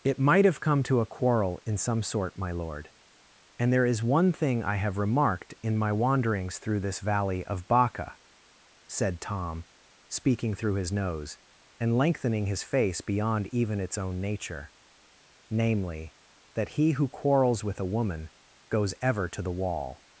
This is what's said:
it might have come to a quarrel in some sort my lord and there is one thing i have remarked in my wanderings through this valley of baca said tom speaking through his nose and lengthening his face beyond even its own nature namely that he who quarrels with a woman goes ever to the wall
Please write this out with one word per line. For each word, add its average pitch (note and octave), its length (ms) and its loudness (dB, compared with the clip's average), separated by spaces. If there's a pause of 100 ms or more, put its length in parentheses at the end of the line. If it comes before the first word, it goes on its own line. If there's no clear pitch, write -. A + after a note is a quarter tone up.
it C3+ 140 0
might D3+ 280 6
have F#3 140 4
come C#3+ 220 4
to B2+ 180 2
a A2+ 60 2
quarrel A2 580 0
in G#2 140 -2
some A2+ 240 -2
sort G2 340 -2
my F#2 160 -4
lord E2 380 -6 (680)
and A#2+ 120 2
there B2+ 140 4
is A#2+ 160 2
one D#3 320 4
thing B2 300 0
i G2+ 140 0
have G2 200 0
remarked G#2 640 0
in A2 160 0
my G#2+ 140 0
wanderings A2 680 0
through G#2+ 220 -2
this F#2+ 220 -4
valley G2+ 440 0
of F#2 220 -6
baca A#2+ 500 2 (680)
said F#2 340 -2
tom E2+ 460 -6 (400)
speaking A2+ 480 -2
through G#2+ 180 0
his F#2 180 -2
nose F2+ 460 -4 (420)
and A#2 200 2
lengthening A#2+ 480 0
his G2 160 -2
face A2 380 0
beyond G#2 500 0
even G#2+ 280 0
its F#2 160 -4
own F#2 240 -4
nature F#2 520 -6 (800)
namely G2 640 -2 (400)
that G#2+ 140 -2
he D#3 240 2
who C3+ 140 2
quarrels C3 560 2
with G2+ 160 -4
a G2 60 -2
woman F#2 460 -2 (380)
goes G#2 340 0
ever G#2+ 260 0
to - 140 -8
the F2+ 120 -2
wall D#2+ 480 -6 (160)